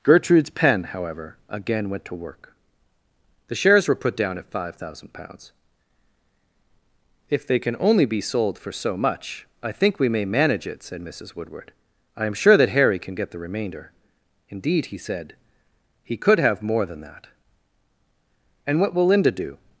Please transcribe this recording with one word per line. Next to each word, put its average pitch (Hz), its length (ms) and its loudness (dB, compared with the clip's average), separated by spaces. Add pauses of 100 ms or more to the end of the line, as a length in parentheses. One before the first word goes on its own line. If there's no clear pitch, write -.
Gertrude's 165 460 6
pen, 117 360 2
however, 82 520 -10 (100)
again 104 440 -4
went 98 140 -8
to 92 100 -10
work. 85 400 -14 (960)
The 117 60 -4
shares 196 320 0
were 139 80 2
put 113 220 -6
down 95 220 -4
at - 100 -18
five 87 260 -8
thousand - 380 -14
pounds. - 380 -20 (1800)
'If 139 160 0
they 127 140 2
can 123 200 -2
only 202 260 4
be 107 140 -2
sold 107 380 -2
for - 140 -12
so 95 260 -4
much, - 480 -4 (160)
I 113 100 -6
think 202 280 0
we 131 100 2
may 110 160 0
manage 113 400 0
it,' 85 160 -10
said 87 200 -12
Missus - 340 -14
Woodward; 78 380 -12 (440)
'I 110 80 -2
am 107 80 -2
sure 202 240 6
that 127 120 6
Harry 113 280 4
can 92 160 -10
get 95 160 -6
the 87 100 -12
remainder 85 520 -8 (580)
indeed 139 380 -2
he 101 100 -10
said 87 380 -8 (680)
he 117 140 -6
could 202 220 4
have 113 240 2
more 107 240 0
than 80 140 -12
that.' 76 260 -18 (1400)
'And 151 160 2
what 190 140 0
will 175 100 4
Linda 185 260 6
do?' 82 280 -6 (220)